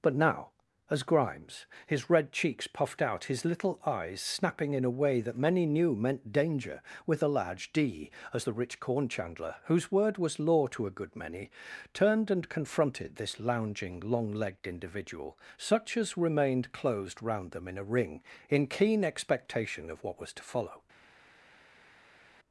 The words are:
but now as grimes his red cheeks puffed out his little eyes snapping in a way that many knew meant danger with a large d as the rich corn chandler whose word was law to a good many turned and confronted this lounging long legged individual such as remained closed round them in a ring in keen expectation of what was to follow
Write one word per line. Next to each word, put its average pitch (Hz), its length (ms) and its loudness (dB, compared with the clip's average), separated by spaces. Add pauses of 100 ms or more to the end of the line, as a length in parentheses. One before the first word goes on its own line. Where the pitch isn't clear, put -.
but 143 120 4
now 147 360 2 (380)
as 143 140 0
grimes 117 640 0 (180)
his 143 240 -4
red 160 220 6
cheeks - 380 -2
puffed - 320 -2
out 113 240 0
his 127 200 -4
little 170 400 -2
eyes 95 360 -2
snapping - 520 -2
in 131 120 2
a 123 60 4
way 135 280 2
that 117 180 -4
many 165 300 4
knew 151 300 4
meant 120 340 0
danger 143 500 0 (240)
with 156 160 2
a 156 60 4
large 95 460 -2
d 107 360 0 (240)
as 123 120 -2
the 117 100 -2
rich 120 260 -4
corn 131 300 0
chandler 82 460 -6 (100)
whose 165 260 2
word 202 280 2
was 165 200 -2
law 156 280 6
to - 180 -4
a 98 60 -2
good 92 260 -10
many 85 340 -10 (440)
turned 214 340 4
and 185 180 0
confronted 143 680 0
this - 260 -6
lounging 104 580 -2
long 110 340 0
legged 101 340 -4
individual 87 720 -10 (180)
such - 400 0
as 220 180 -2
remained 147 580 2
closed 104 500 -4
round 104 300 -4
them 90 140 -10
in 92 120 -8
a 98 60 -8
ring 107 380 0 (280)
in 143 160 4
keen 214 360 4
expectation 120 840 -2
of 80 140 -10
what 101 180 -8
was - 140 -12
to - 80 -14
follow - 400 -6 (1700)